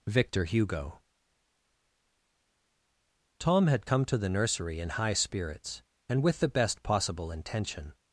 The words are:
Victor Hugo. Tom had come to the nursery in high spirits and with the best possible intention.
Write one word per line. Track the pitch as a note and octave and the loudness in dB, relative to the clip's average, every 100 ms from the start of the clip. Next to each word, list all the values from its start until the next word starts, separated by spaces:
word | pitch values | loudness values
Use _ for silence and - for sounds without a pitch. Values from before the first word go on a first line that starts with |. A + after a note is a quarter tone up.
| - | 2
Victor | A#2 A#2+ F#2+ | 2 2 0
Hugo. | E2+ A2+ G2+ D#2+ C#2+ - _ _ _ _ _ _ _ _ _ _ _ _ _ _ _ _ _ _ _ _ _ _ _ _ | 0 0 0 -2 -6 -14 _ _ _ _ _ _ _ _ _ _ _ _ _ _ _ _ _ _ _ _ _ _ _ _
Tom | E3 F#3 F3 | 2 4 6
had | B2+ | 4
come | - C3+ | 2 0
to | C3+ A#2 | 2 0
the | G2 | 0
nursery | F#2+ A2+ - E2+ D#2+ | 0 0 -2 -4 -4
in | E2+ | -4
high | - A2 | -2 -2
spirits | - - G2+ E2 D2+ - - _ _ - | 0 -2 -2 -4 -8 -12 -14 _ _ -2
and | B2+ | 2
with | D#3+ - | 2 2
the | A#3 | 0
best | C3 A2 - | 2 0 -2
possible | - G#2 - E2+ E2 | 0 0 0 -6 -6
intention. | E2 - A2+ G2+ - D2+ - _ | -8 -4 -4 -4 -8 -12 -16 _